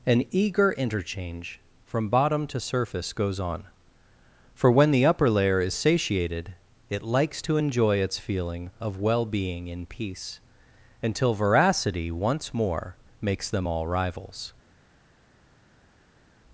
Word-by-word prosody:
An 125 0 +4
eager 200 0 +3
interchange 90 - -5 0.2
from 110 -2 -3
bottom 150 +5 +3
to 140 -2 -5
surface 105 -8 -3
goes 100 -3 -2
on; 90 -3 -5 0.9
for 130 - +6
when 145 +4 +7
the 130 -1 +5
upper 160 -4 +5
layer 95 -3 +3
is 90 +1 -1
satiated, 90 - 0 0.3
it 100 0 -4
likes 130 +7 0
to 155 -1 0
enjoy 120 -9 +2
its 95 +1 -1
feeling 90 -4 -5
of 105 -4 -5
well 115 +3 +2
being 95 -5 -4
in 85 0 -9
peace, 95 0 -9 0.6
until 115 +1 +1
voracity 105 - +3
once 115 - -2
more 90 -5 -3 0.2
makes 100 -2 -2
them 95 -5 -2
all 80 -1 -3
rivals. 90 0 -5
105 Hz, 125 wpm, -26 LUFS, 90-130 Hz, 0.9 s, when